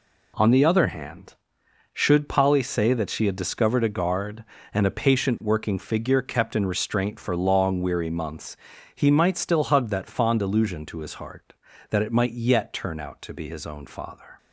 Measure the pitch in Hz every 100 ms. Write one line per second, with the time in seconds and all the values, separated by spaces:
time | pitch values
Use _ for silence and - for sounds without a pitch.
0 | _ _ _ - 110 127 147 185 107 78
1 | 73 87 95 _ _ _ _ _ _ -
2 | - 151 147 - 143 147 127 - 110 123
3 | 98 - 104 95 90 - 110 123 113 101
4 | 87 90 104 107 - - - 104 98 -
5 | 139 131 - 120 107 107 110 95 - 110
6 | 113 135 127 120 113 113 95 90 - 101
7 | 98 - - 87 92 95 95 92 90 87
8 | 82 82 78 82 - - - - - -
9 | 143 147 175 180 - 160 139 143 117 98
10 | - - 113 117 98 107 110 82 78 85
11 | 76 - 73 - _ - _ - - 104
12 | 107 120 120 120 117 120 - - 92 78
13 | 71 - - 73 76 78 73 73 69 -
14 | - - - - _